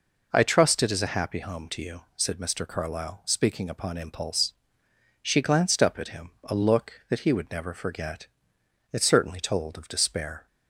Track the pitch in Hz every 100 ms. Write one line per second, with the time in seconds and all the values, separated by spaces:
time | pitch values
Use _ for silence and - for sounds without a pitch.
0 | _ _ _ - 113 - 156 - 113 95
1 | 95 98 85 87 101 85 82 - 87 87
2 | _ - - 90 87 - 82 - 82 82
3 | 80 95 - - 117 - 90 80 92 85
4 | 80 - 82 - - _ _ _ _ _
5 | _ _ - 147 135 156 180 - 92 -
6 | 80 80 85 _ - 104 104 113 - -
7 | _ 117 160 110 78 85 87 85 95 -
8 | 80 78 - _ _ _ _ _ _ 123
9 | - 131 73 92 - 95 78 - 80 -
10 | - - 76 78 _ _